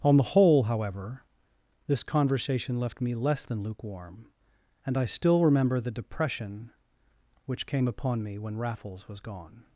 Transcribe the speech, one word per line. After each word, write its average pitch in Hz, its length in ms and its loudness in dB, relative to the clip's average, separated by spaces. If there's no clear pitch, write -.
On 143 140 8
the 139 60 8
whole, 160 400 6
however, 107 600 -6
this 143 160 0
conversation 131 760 0
left 120 220 -4
me 120 120 -2
less 131 320 -2
than 107 180 -6
lukewarm, 101 640 -10
and 131 120 0
I 131 80 0
still 170 380 2
remember 135 360 4
the 117 120 -6
depression 113 800 -8
which - 220 -8
came 131 200 0
upon 120 360 -2
me 101 160 -8
when 107 180 -8
Raffles 110 500 -8
was 101 120 -14
gone. 101 440 -14